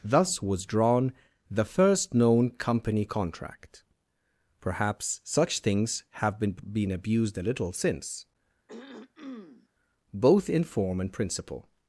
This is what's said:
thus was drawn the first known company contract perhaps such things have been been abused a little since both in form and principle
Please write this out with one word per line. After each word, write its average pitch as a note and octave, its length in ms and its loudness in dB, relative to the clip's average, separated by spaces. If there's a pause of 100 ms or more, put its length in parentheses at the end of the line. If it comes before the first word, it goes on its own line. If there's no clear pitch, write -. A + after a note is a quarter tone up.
thus D3+ 380 2
was G2 240 -2
drawn B2 480 2 (360)
the G#2+ 160 0
first F#3 520 2
known A#2+ 360 6
company A2 540 0
contract - 800 -8 (760)
perhaps - 640 -4
such - 340 0
things G#2 520 0
have G#2+ 280 -2
been G2+ 180 -2
been G2+ 360 -4
abused G#2+ 440 0
a F#2 60 -6
little G2 300 -2
since - 520 -4 (1900)
both C3+ 360 4
in D#3+ 160 0
form F#2 340 -2
and F#2+ 140 -4
principle - 560 -6 (200)